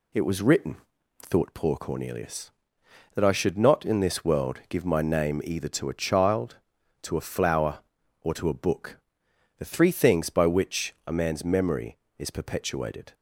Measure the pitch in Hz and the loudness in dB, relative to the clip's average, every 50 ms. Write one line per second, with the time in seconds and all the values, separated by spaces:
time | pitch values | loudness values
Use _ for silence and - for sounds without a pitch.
0 | _ _ _ 104 82 78 98 92 98 123 160 - - 73 62 - _ _ _ _ | _ _ _ 0 0 0 0 2 4 4 4 4 2 -6 -10 -10 _ _ _ _
1 | _ _ _ _ - - - 90 - - _ - - 80 69 - - - 67 65 | _ _ _ _ -6 0 0 0 0 0 _ -4 -2 -2 -2 -2 -6 -8 -6 -6
2 | 64 62 60 58 58 - - - - - _ _ _ _ _ _ _ _ - - | -6 -8 -8 -10 -12 -12 -14 -16 -16 -16 _ _ _ _ _ _ _ _ -20 -20
3 | - _ _ - 101 98 92 - - 104 87 101 110 131 - - - 87 110 101 | -20 _ _ 2 4 4 4 4 0 0 2 4 6 6 4 4 0 -2 0 2
4 | 95 87 - - - 82 80 71 67 65 64 - - _ - 87 82 90 82 78 | 2 0 0 -2 0 2 2 2 0 -2 -4 -8 -10 _ -6 -4 -2 0 0 0
5 | 78 78 80 78 76 76 73 73 - 82 85 80 71 71 - - 76 67 65 - | 2 2 0 0 0 0 -2 -4 -4 -6 -6 -6 -6 -6 -6 -6 -6 -6 -6 -6
6 | - - 104 95 92 98 107 113 120 120 - _ _ _ _ _ _ _ _ _ | -4 0 2 2 4 2 2 -2 -6 -10 -14 _ _ _ _ _ _ _ _ _
7 | - - 85 78 - - - - 92 85 82 80 78 76 73 - _ _ _ _ | -10 -6 -6 -6 -6 -6 -2 0 2 2 2 2 0 0 -4 -8 _ _ _ _
8 | _ _ _ _ - 80 80 - 92 82 69 62 - 90 - - - - - _ | _ _ _ _ -6 -6 -4 -2 -2 -4 -4 -2 -2 -2 -2 -2 -6 -18 -18 _
9 | _ _ _ _ _ _ _ _ _ _ _ _ 92 - - - 165 185 165 - | _ _ _ _ _ _ _ _ _ _ _ _ -14 -12 2 4 4 4 4 4
10 | - 127 95 85 82 - _ 92 85 85 85 95 90 - - - - - _ _ | 4 4 4 4 0 0 _ 4 4 4 4 2 0 0 -4 -6 -6 -8 _ _
11 | _ - 82 85 82 82 80 - 85 85 92 95 92 87 76 64 57 55 - _ | _ -4 -2 -2 0 -2 -2 -4 -2 0 0 0 0 0 -2 -4 -6 -10 -14 _
12 | _ _ _ - 73 - - - - - - - - - - 67 60 55 - - | _ _ _ -12 -12 -10 -8 -10 -10 -6 -8 -8 -6 -6 -8 -6 -6 -8 -8 -12
13 | - - _ _ | -16 -18 _ _